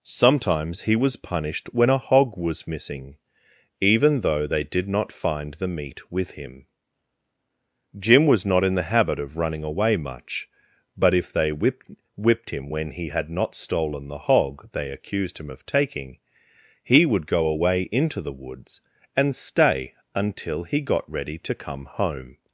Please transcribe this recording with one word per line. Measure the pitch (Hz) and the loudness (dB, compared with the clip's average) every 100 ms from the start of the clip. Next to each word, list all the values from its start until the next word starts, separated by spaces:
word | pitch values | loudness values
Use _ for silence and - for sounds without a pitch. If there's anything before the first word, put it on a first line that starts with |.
Sometimes | - - 123 143 - 78 78 82 | -12 4 4 4 2 0 0 -4
he | - | 0
was | 113 135 | 2 2
punished | - - 87 76 - - | -2 -4 -4 -2 -6 -6
when | 117 120 | 2 4
a | 135 | 2
hog | - 135 135 | 4 4 4
was | 87 85 80 - | -2 -4 -4 -6
missing, | 78 - 69 67 - _ _ _ _ _ _ | -8 -6 -10 -10 -20 _ _ _ _ _ _
even | 98 110 151 143 | 2 4 4 2
though | 90 76 76 | 0 0 0
they | 78 | -2
did | 76 90 98 | 0 -2 0
not | 101 104 | -2 -4
find | - 87 76 73 | -4 -2 -2 -6
the | 76 92 | -6 -6
meat | 82 71 - - | -6 -8 -14 -6
with | 90 92 | -6 -6
him. | - 67 65 _ _ _ _ _ _ _ _ _ _ _ _ _ 101 | -8 -14 -16 _ _ _ _ _ _ _ _ _ _ _ _ _ -8
Jim | 101 123 156 | 6 6 8
was | 110 101 | 4 4
not | 92 | 2
in | 95 92 | 4 0
the | 82 | 0
habit | 117 82 73 | 0 2 -2
of | 71 78 | -4 -2
running | 80 78 | -2 -2
away | 78 80 110 101 | -6 -2 0 0
much, | 69 62 - - - _ _ _ _ - | -4 -10 -10 -12 -12 _ _ _ _ 2
but | 92 | 2
if | 90 - | 4 0
they | 82 78 | -2 -2
whipped | 76 113 - - - _ - | 0 -2 -2 -20 -20 _ 0
whipped | 110 113 - | 2 2 -2
him | 71 71 | -8 -4
when | 78 78 | -4 -4
he | 85 80 | -6 -4
had | 80 78 | -4 -4
not | 82 104 | -4 -4
stolen | - - 87 78 71 69 | -6 -4 -2 -2 -4 -8
the | 73 - | -10 2
hog | 131 71 71 - | 2 2 -6 -10
they | 80 71 | -8 -6
accused | 69 - 98 92 - | -10 -6 -4 -4 -6
him | 73 | -12
of | 67 | -12
taking, | - 139 143 71 67 65 _ _ _ _ _ _ | -2 -2 -2 -6 -12 -16 _ _ _ _ _ _
he | - 135 | 4 6
would | 165 101 76 | 6 2 2
go | 87 80 | 0 2
away | 78 87 92 - | 2 2 2 0
into | 117 156 101 | -2 -2 -2
the | 71 | -6
woods | 67 65 65 - - _ _ _ - | -8 -12 -14 -16 -20 _ _ _ 0
and | 143 | 0
stay | 131 - - 147 71 64 _ _ | -2 -4 2 4 2 -6 _ _
until | 98 104 - 87 78 | -2 -2 -4 -4 -4
he | 87 147 | -2 -4
got | 139 85 - | 0 -2 -2
ready | 76 71 78 | -6 -6 -8
to | - | -8
come | 123 - 69 | -8 -6 -10
home. | 73 - 92 71 65 - _ | -10 -2 -2 -2 -12 -20 _